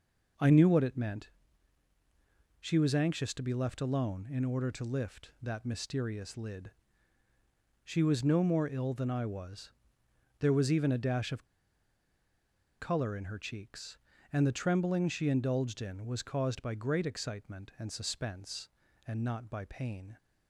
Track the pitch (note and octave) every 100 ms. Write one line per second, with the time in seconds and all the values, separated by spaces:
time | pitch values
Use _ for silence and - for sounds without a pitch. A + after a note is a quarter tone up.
0 | _ _ _ _ C#3+ D3+ F3+ E3+ C3 B2+
1 | A2+ G#2 - _ _ _ _ _ _ _
2 | _ _ _ _ _ _ - E3 D3+ C#3+
3 | D#3+ - C3 - B2+ B2 B2+ - C3 C3+
4 | A#2+ F#2 A2 C3 B2+ B2+ B2+ - A#2 C3+
5 | A2 - - _ A#2+ A2 A#2+ A2+ - C3+
6 | A#2 G#2 G2 - A2 F#2+ G2 _ _ _
7 | _ _ _ _ _ _ _ _ - E3
8 | D#3 C#3 C#3 E3 F3+ E3 D3+ C3 C3 B2+
9 | B2+ B2 A#2 G2 F2+ G2 - _ _ _
10 | _ _ _ _ D3 C#3 C3+ D#3+ D3 B2+
11 | B2+ B2 A#2 C3 _ _ _ _ _ _
12 | _ _ _ _ _ _ _ _ - E3+
13 | A#2 G2+ F#2+ G#2 - G#2+ F#2+ - - -
14 | _ _ _ C#3+ C#3 B2+ F3+ F3+ F3+ F3+
15 | F3 - D3+ C3 B2+ B2+ B2+ A2 G#2 F#2
16 | A2+ B2 - C#3+ C3 A#2 A#2+ A2 A#2+ D#3+
17 | D#3 - - G#2 - G2 G2 - A2 -
18 | G#2 - A#2+ F#2 F#2+ - - _ _ _
19 | - A2 A#2+ A2+ A#2 G#2+ G2 - B2 G2
20 | F#2+ A2 _ _